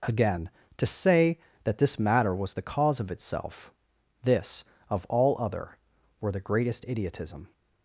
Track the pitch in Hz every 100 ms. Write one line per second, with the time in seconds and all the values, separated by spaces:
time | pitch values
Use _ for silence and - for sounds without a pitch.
0 | - 110 107 87 82 _ _ - - -
1 | 190 170 165 165 _ _ - - 143 -
2 | 104 120 107 92 95 - - - 151 135
3 | 98 - - 80 78 - - _ _ _
4 | _ _ 123 117 - - - _ _ 101
5 | - 120 135 - 113 87 - - _ _
6 | _ _ 104 98 - 107 120 117 - 117
7 | 92 - 82 73 98 _ _ _